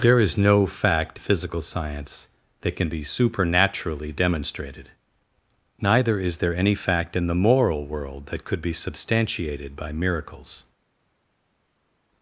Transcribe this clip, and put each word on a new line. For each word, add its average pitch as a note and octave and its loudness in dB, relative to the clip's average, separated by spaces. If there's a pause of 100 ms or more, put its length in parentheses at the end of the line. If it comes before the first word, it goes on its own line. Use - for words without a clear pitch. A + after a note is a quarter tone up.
There B2 6
is G#2 2
no G#2 6
fact E2 -2
physical E2+ -2
science D2 -8 (360)
that F2+ 0
can E2+ 0
be D#2 -4
supernaturally F2 0
demonstrated. D#2 -2 (920)
Neither G#2+ 2
is F2+ 0
there E2+ 0
any G2 4
fact F2 0
in F2 0
the E2+ 0
moral F#2+ 4
world C#2+ -8
that - -8
could E2 -4
be F2 -2
substantiated D2+ -4
by D2+ -8
miracles. E2 -6 (1600)